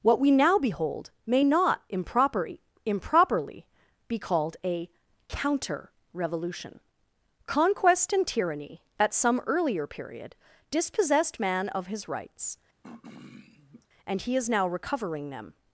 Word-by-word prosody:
What 230 +2 +6
we 280 +1 +5
now 295 +8 +7
behold 195 - -3 0.2
may 255 +4 +4
not 320 +6 +4
improperly 240 +8 0 0.2
improperly 265 - +2 0.4
be 230 - -3
called 165 -6 -2
a 175 -1 -4 0.4
"counter 285 -1 -3 0.2
revolution." 170 0 -6 0.7
Conquest 360 +3 +4
and 385 -1 +3
tyranny, 160 - -4 0.2
at 210 0 +3
some 240 0 +3
earlier 255 - 0
period, - - -13 0.3
dispossessed 320 - +1
man 190 -1 -1
of 190 -1 -5
his 210 0 -8
rights, - - -7 1.5
and 195 -1 -4
he 250 +1 -3
is 255 -3 0
now 200 -5 +2
recovering 175 - -5
them. 130 - -13
230 Hz, 120 wpm, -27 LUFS, 180-290 Hz, 1.5 s, now